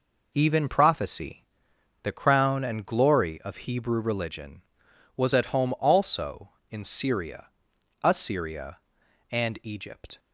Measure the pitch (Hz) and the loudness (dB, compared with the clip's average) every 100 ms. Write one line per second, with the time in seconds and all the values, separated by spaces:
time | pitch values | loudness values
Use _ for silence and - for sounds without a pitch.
0 | _ _ _ 143 151 156 143 - 151 160 | _ _ _ 0 2 2 0 4 4 4
1 | 98 - 78 - _ _ _ _ _ _ | -2 -4 -6 -12 _ _ _ _ _ _
2 | 107 - 143 139 135 135 131 110 98 117 | -8 0 2 4 2 0 -4 -6 -2 2
3 | 135 147 87 80 101 - - 123 120 117 | 4 4 2 -4 -10 -10 -6 -4 -2 -2
4 | 110 101 85 - 73 90 _ _ _ _ | 0 -2 -4 -8 -14 -16 _ _ _ _
5 | _ - 127 131 120 135 127 127 139 180 | _ -2 4 4 2 0 0 2 4 4
6 | 196 - 73 - - _ _ 107 98 - | 4 -4 -6 -8 -18 _ _ -8 -4 -2
7 | 135 110 80 64 - _ _ _ _ _ | 0 0 -2 -12 -18 _ _ _ _ _
8 | 160 185 - 95 80 78 69 - _ _ | 0 0 -2 -4 -4 -8 -10 -14 _ _
9 | _ _ _ 120 117 107 110 104 - - | _ _ _ -4 -4 -6 -10 -10 -12 -16
10 | - - _ | -18 -20 _